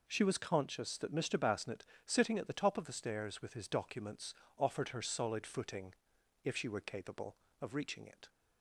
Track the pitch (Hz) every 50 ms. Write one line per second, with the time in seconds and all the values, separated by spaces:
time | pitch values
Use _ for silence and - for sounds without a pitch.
0 | _ _ - - 214 190 185 - - - 165 151 139 139 - - 117 - - -
1 | - - 143 160 160 - - - - 117 104 - - - 113 - - - - -
2 | _ - - 254 240 - 226 196 - - - - - 202 - 202 165 - - -
3 | - 120 107 107 107 104 95 - - 110 - 117 95 - - 120 95 - - 123
4 | 104 104 110 - - - - - - - _ - 143 131 - - 135 - - 120
5 | - - - - 120 113 113 110 - - - 135 113 - - 101 95 95 - _
6 | _ _ _ _ _ _ _ _ _ 139 120 - - 123 104 101 - - - 101
7 | 92 - 107 - 107 104 - _ _ _ _ _ 139 113 117 147 147 - - 113
8 | 107 104 - _ - - _ _ _ _ _ _